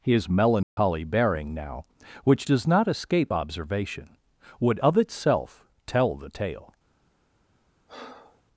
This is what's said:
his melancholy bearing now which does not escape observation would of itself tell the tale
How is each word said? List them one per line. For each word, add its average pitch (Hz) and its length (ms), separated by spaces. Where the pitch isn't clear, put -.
his 117 260
melancholy 95 760
bearing 87 500
now 78 320
which 135 220
does 131 220
not 196 220
escape 175 460
observation 82 840
would 117 200
of 165 200
itself - 680
tell 123 300
the 69 140
tale - 440